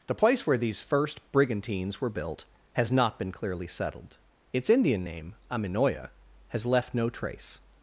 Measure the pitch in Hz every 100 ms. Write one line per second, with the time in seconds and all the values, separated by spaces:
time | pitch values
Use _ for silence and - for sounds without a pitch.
0 | - 123 220 269 - 123 117 104 - 143
1 | 147 - _ 139 135 104 107 95 95 101
2 | 123 104 80 - - _ _ - 110 131
3 | 117 - 95 - 104 90 85 - 90 -
4 | - - _ _ _ 127 - 247 190 98
5 | 87 82 78 - - 120 98 98 131 69
6 | - - - - - 117 120 123 - 120
7 | 117 - - - - - - _